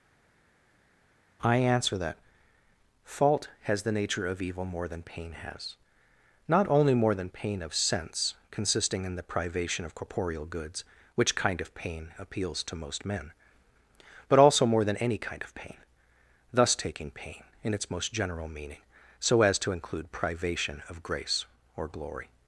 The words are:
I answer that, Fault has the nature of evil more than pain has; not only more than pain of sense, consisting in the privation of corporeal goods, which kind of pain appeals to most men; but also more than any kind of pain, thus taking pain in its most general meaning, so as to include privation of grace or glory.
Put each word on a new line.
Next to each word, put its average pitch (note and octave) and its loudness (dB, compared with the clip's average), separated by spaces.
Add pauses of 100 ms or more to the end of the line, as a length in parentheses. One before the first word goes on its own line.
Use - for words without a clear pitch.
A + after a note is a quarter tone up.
(1400)
I A#2+ 6
answer B2 2
that, E2+ -4 (840)
Fault - 2 (140)
has G#2 -2
the A2 0
nature G#2 -2
of F#2 -4
evil F2+ -6
more F2 -6
than E2 -10
pain E2 -12 (100)
has; - -12 (720)
not F3+ 4
only C#3+ 6
more A2 4
than F2+ -6
pain G2+ -4
of D#2 -10
sense, - -2 (160)
consisting G2+ -2
in F#2 -6
the F2+ -8
privation F2 -4
of - -14
corporeal E2 -6
goods, D#2+ -10 (300)
which - 2
kind F#2+ 0
of - -10
pain E2 -10 (100)
appeals F2+ -6
to - -10
most D#2+ -10
men; E2 -6 (1000)
but C3+ 10
also C#3 10
more A2 4
than G2+ 0
any A#2 0
kind - -10
of - -14
pain, - -14 (760)
thus - 6
taking D#2 -6
pain - -16 (180)
in A2 0
its - -4
most F2 -6
general F2 -4
meaning, D2+ -12 (380)
so A#2 6
as G2 6
to G2+ -2
include E2 -6
privation E2 -4
of E2 -14
grace - -4 (300)
or D#2+ -6
glory. D2 -10 (160)